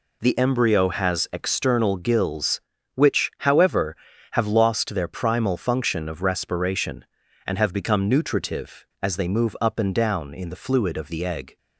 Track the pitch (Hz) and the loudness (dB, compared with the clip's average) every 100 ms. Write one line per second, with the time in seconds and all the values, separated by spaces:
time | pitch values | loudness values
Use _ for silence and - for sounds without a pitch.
0 | _ _ 120 120 131 123 117 101 92 - | _ _ 0 2 0 2 4 4 2 0
1 | 92 87 - 87 - - 135 120 107 95 | 0 0 -4 -6 -6 -2 0 2 2 0
2 | 92 117 87 76 - - _ _ _ - | 0 0 0 -2 -4 -6 _ _ _ 2
3 | 143 - - _ 143 147 180 113 78 - | 4 4 -4 _ 0 4 4 2 -2 -8
4 | - - - - 104 110 113 113 - 98 | -20 -20 -4 -2 2 4 4 2 -4 -2
5 | 87 - 113 117 107 87 - 127 123 87 | -4 -2 0 2 0 0 0 -2 -2 -4
6 | 78 80 92 92 - 87 90 95 85 67 | -6 -2 -2 -2 -4 -2 -2 -2 -6 -8
7 | - _ _ _ - 95 107 92 - 104 | -16 _ _ _ -6 0 0 0 0 0
8 | 98 131 156 101 - 78 65 - _ _ | 2 2 2 -4 -2 -6 -8 -16 _ _
9 | 98 90 90 104 117 - 113 - 98 95 | -4 -2 0 0 0 0 -2 0 0 0
10 | 110 95 71 69 90 90 - 131 95 78 | 0 -2 -6 -8 -8 -8 0 0 0 -4
11 | 76 80 90 78 65 _ _ | -6 -4 -4 -4 -8 _ _